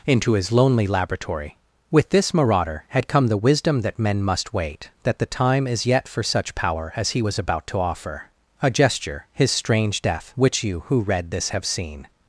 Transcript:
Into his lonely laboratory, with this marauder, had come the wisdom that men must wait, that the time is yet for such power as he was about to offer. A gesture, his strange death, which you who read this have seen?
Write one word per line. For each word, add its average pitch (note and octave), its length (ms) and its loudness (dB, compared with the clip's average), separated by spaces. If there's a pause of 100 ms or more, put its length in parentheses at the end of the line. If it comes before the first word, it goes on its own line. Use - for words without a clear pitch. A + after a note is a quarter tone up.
Into A#2+ 280 4
his G2 180 0
lonely A#2+ 360 4
laboratory, F#2 680 -4 (340)
with D3+ 180 4
this F#3+ 240 2
marauder, F#2 560 2
had B2+ 180 0
come C#3 200 4
the G#2+ 100 2
wisdom C#3 440 2
that G2 180 -4
men G2+ 240 0
must F#2+ 300 -2
wait, D#2+ 380 -6 (120)
that A#2+ 160 -2
the A#2 60 0
time C3 420 0
is A#2+ 180 -4
yet B2 220 2
for - 160 -6
such - 320 -2
power D#2+ 400 -4
as A2 140 -4
he B2+ 120 -2
was G#2+ 200 -2
about E2+ 280 -4
to G2+ 120 -4
offer. D#2+ 500 -6 (320)
A C#3 80 2
gesture, A2 640 0
his C3+ 180 2
strange A2 500 0
death, - 340 -4
which B2 280 2
you F2+ 240 -4
who C3+ 120 2
read F2+ 320 -2
this F2+ 180 -4
have G2 160 -4
seen? D2+ 420 -6 (220)